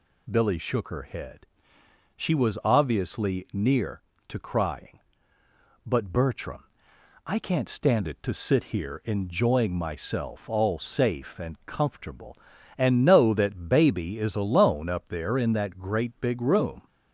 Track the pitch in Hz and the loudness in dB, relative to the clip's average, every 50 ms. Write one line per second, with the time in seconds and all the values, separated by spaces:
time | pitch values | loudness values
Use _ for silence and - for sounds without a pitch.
0 | _ _ _ _ _ - 101 117 113 107 92 80 - - - 120 - - - 71 | _ _ _ _ _ -2 0 2 2 2 0 -2 -2 -4 -4 -4 -4 -4 -8 -10
1 | 69 - - 85 73 65 - - - _ _ _ _ _ _ _ _ _ _ _ | -8 -8 -8 -10 -8 -10 -14 -20 -20 _ _ _ _ _ _ _ _ _ _ _
2 | _ _ _ _ - - 160 143 123 113 98 - - 107 117 139 147 127 117 101 | _ _ _ _ -2 0 2 2 2 2 0 0 2 4 4 4 4 4 0 0
3 | 90 - - - 107 98 95 92 - _ - 101 104 123 139 127 95 69 60 - | 0 -2 -4 -2 -2 -2 -2 -2 -6 _ -4 0 2 2 2 2 0 -2 -6 -12
4 | _ _ _ _ _ - - 107 - - - 117 98 87 73 62 - - - - | _ _ _ _ _ -12 -12 -10 -10 -4 -2 0 0 0 -4 -8 -14 -20 -20 -20
5 | _ _ _ _ _ _ _ _ _ _ _ _ _ _ _ _ _ 110 120 120 | _ _ _ _ _ _ _ _ _ _ _ _ _ _ _ _ _ -2 -2 -2
6 | 104 90 85 123 135 135 - - - - - - - _ _ _ _ _ _ _ | -2 0 0 2 2 2 0 -4 -8 -10 -10 -12 -16 _ _ _ _ _ _ _
7 | _ _ _ - _ - 185 220 - - 180 147 101 - - - - 143 120 110 | _ _ _ -16 _ -4 -4 -4 -2 -2 -2 -2 -2 -4 -8 0 2 2 2 2
8 | 92 80 76 _ - 123 113 - - - 139 123 - - - 101 76 69 71 - | 0 -4 -6 _ -6 -6 -4 -4 0 2 2 2 2 -2 -4 -4 -4 -4 -8 -8
9 | _ 117 107 101 95 90 85 90 113 117 127 127 117 98 90 87 85 80 76 - | _ -4 -2 -2 -2 -4 -2 0 0 2 2 2 2 0 0 -2 -2 -4 -6 -8
10 | - - - 90 71 62 57 - - - 110 107 110 104 87 78 - - - - | -8 -4 -4 -4 -4 -6 -10 -14 -10 -6 0 0 0 0 0 -4 -8 -6 0 0
11 | 131 110 85 69 67 - - - 85 82 80 - _ - - - 147 139 - - | 2 2 0 -4 -10 -14 -10 -10 -10 -10 -10 -12 _ -12 -4 -2 -2 -2 -2 -8
12 | - 92 67 - - - - _ - - - - - - - - 131 131 127 120 | -14 -14 -12 -12 -16 -18 -18 _ -20 -20 -20 -20 -20 -20 -4 0 2 4 4 6
13 | 127 160 190 170 123 113 107 98 104 101 101 92 85 82 123 147 165 147 101 92 | 8 8 8 8 8 6 4 4 2 0 0 -6 -2 2 4 6 6 4 2 0
14 | 82 87 104 110 107 107 - 107 101 101 120 175 208 139 80 73 80 85 90 87 | -4 -4 -4 -2 -4 -2 -2 -2 -2 2 4 4 4 4 4 0 -4 -4 -4 -4
15 | _ _ 90 82 80 95 120 135 120 117 110 107 101 98 92 92 92 92 104 110 | _ _ -6 -6 -4 -2 -2 0 0 0 0 0 -2 -4 -8 -10 -6 -4 -2 -2
16 | 123 117 - _ - 123 123 120 120 127 175 208 135 87 - - - _ _ _ | -2 -4 -6 _ -4 -4 -2 -2 0 2 2 2 0 -2 -6 -12 -20 _ _ _
17 | _ _ | _ _